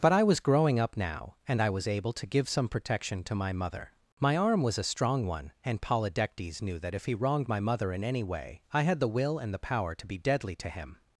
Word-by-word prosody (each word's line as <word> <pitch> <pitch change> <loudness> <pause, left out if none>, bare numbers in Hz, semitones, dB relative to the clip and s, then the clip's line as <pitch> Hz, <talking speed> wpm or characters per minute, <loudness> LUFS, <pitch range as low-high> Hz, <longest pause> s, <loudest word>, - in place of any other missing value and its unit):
"But 160 - +8
I 195 +3 +7
was 195 -7 +6
growing 140 -2 +5
up 115 0 0
now, 85 -7 -4
and 125 -5 +2
I 110 - +4
was 95 +1 -2
able 105 +2 -1
to - - -7
give 140 -1 +1
some 140 -4 +2
protection 100 -3 -3
to 105 - -3
my 95 -1 -2
mother. 90 -1 -6 0.3
My 140 +2 +4
arm 205 0 +4
was 115 -4 +1
a - - -2
strong 130 -6 +1
one, 80 -4 -6
and 120 -5 -2
Polydectes 105 -7 -1
knew 90 -5 -5
that 90 +4 -5
if 100 - -6
he 130 - 0
wronged 135 +3 +1
my 105 -3 0
mother 105 -2 0
in 95 +2 -4
any 125 +1 -1
way, 90 -2 -7
I 150 - +3
had 175 +2 +3
the 130 - +3
will 135 +7 0
and 110 -9 -5
the 95 - -5
power 110 -11 -2
to 105 +5 -13
be 100 - -6
deadly 100 -2 0
to - - -8
him. - - -11
115 Hz, 250 wpm, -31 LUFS, 95-135 Hz, 0.3 s, But